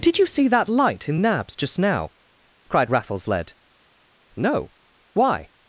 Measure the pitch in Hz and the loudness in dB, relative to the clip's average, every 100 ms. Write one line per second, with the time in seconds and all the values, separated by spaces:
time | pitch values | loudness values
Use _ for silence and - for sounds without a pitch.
0 | 339 339 370 - 269 240 202 240 254 92 | 2 4 2 2 2 2 2 2 0 0
1 | - 160 220 170 - - 143 - 202 131 | -4 0 0 0 -4 -6 -4 0 0 0
2 | 78 _ _ _ _ _ _ 165 117 123 | -4 _ _ _ _ _ _ 0 2 0
3 | - 98 107 95 82 - _ _ _ _ | -2 -6 -2 -4 -4 -16 _ _ _ _
4 | _ _ _ - 202 302 - _ _ _ | _ _ _ -4 -2 -2 -6 _ _ _
5 | _ 196 262 92 76 _ | _ 0 0 -2 -8 _